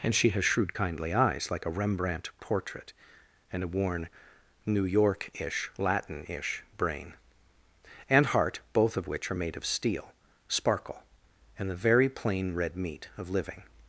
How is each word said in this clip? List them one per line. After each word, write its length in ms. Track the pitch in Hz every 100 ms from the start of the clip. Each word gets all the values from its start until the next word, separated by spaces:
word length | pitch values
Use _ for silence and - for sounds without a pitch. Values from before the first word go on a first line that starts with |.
And 120 | 120
she 140 | 113 117
has 140 | 98
shrewd 300 | 92 - 95
kindly 420 | - 95 85 82
eyes 360 | 98 127 67 -
like 140 | 85
a 60 | 85
Rembrandt 580 | 82 104 92 90 80 - _
portrait, 540 | - 98 - - - _ - - _ _ _
and 120 | 90
a 40 | 90
worn 400 | 92 98 87 82 - - - _ _
New 200 | - 104
York 440 | 95 101 104 95 -
ish 360 | - 78 - - -
Latin 480 | 98 98 - 73 78
ish 360 | 76 - - - -
brain 380 | 87 71 80 - _ _ _ _ _ _ - - -
and 160 | 135 143
heart 320 | 113 85 - _
both 240 | 110 113 -
of 100 | 82
which 220 | 78 -
are 60 |
made 240 | 92 85 -
of 80 | -
steel, 480 | - 120 85 - _ _ _ _
sparkle 540 | - - 104 - - _ _ _ _ _ -
and 140 | 98
the 40 |
very 340 | 90 113 120 135
plain 440 | 135 113 95 92
red 220 | 87 85 87
meat 320 | 90 71 - -
of 140 | 90
living. 320 | 95 82 - - -